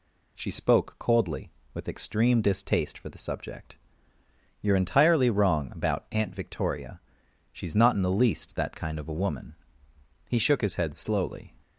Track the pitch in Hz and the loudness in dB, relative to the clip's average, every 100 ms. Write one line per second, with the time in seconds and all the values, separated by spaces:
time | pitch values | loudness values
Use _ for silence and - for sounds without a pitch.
0 | _ _ _ - 95 - - 113 - _ | _ _ _ -8 -4 -2 4 4 2 _
1 | - 85 85 71 - _ _ 85 87 82 | 2 2 2 -6 -8 _ _ -8 -6 -6
2 | - 107 120 120 101 95 - 95 76 - | -4 2 4 4 2 0 0 0 0 -8
3 | 80 - - 71 - - - - _ _ | -10 -8 -6 -6 -8 -12 -14 -20 _ _
4 | _ _ _ _ _ _ 104 98 92 135 | _ _ _ _ _ _ 2 2 4 4
5 | 160 160 127 101 98 78 69 82 80 73 | 4 4 2 4 2 2 -2 -4 -2 -2
6 | _ 107 110 - - - 92 73 65 - | _ -4 -4 -6 -10 -4 -4 -4 -8 -14
7 | _ _ _ _ _ - 87 95 117 98 | _ _ _ _ _ -10 -2 4 4 4
8 | 92 95 92 80 - - 78 - 80 78 | 0 2 2 0 -6 -4 -6 -4 -6 -4
9 | 76 78 95 69 - - _ _ - _ | -6 -2 -2 -4 -10 -18 _ _ -20 _
10 | _ _ _ 120 - 143 101 - 80 - | _ _ _ -2 2 2 0 0 -2 -2
11 | - 104 82 50 50 - _ | -2 0 -2 -6 -16 -20 _